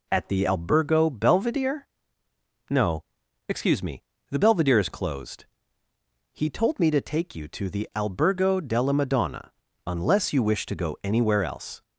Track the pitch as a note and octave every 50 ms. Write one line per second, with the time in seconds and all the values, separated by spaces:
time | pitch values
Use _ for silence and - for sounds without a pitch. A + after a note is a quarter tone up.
0 | _ _ G2 F#2 - - G2+ F#2 F#2 F#2 G2 E2+ E2 E2 D3 D#3 D3+ D3 D#3+ D#3
1 | D#3+ D#3+ C3+ G#2 A2 A#2+ D#3+ F#3+ G#3+ A#3+ A#3 C4 C4 C4 D4 C#4+ - _ _ _
2 | _ _ _ _ _ _ _ _ _ _ _ _ _ _ C#3 C#3 A2+ F2 D#2+ D#2+
3 | _ _ _ _ _ _ _ _ _ - G3 - - G3+ C#3+ G2 F#2+ E2 C#2 -
4 | _ _ _ _ _ _ C3+ C#3 F3+ A3 A3 F3+ D#3 C#3 B2+ G#2+ F#2 - - -
5 | G2 E2 C#2+ C#2 B1+ - - - - _ _ _ _ _ _ _ _ _ _ _
6 | _ _ _ _ _ _ _ - D3+ D#3 - - A3+ C4+ D4+ - F3 D#3 D3 C#3
7 | - - - D#3+ F3 _ - E2 D2+ D2+ - - G2+ F#2 E2 G2+ G#2 - _ G#2
8 | G#2 G#2 F#2 - D3+ F#3 G3 F3+ F#3+ F#3+ F#3+ F#3 E3 A2+ A2+ A#2 B2+ C#3 C#3 C#3+
9 | C#3+ B2+ C#3 B2 F#2+ D2 - - - - _ _ _ _ _ _ _ F2+ F2 E2+
10 | E2+ A#2 E3 G#3 - - - C3+ A2+ G#2 G#2+ - - - G2+ D#2 F2 D#2+ D2+ -
11 | - G2 G#2+ A#2 A#2+ G#2+ G#2 G#2 F2+ C#2+ - - - - - - _ _ _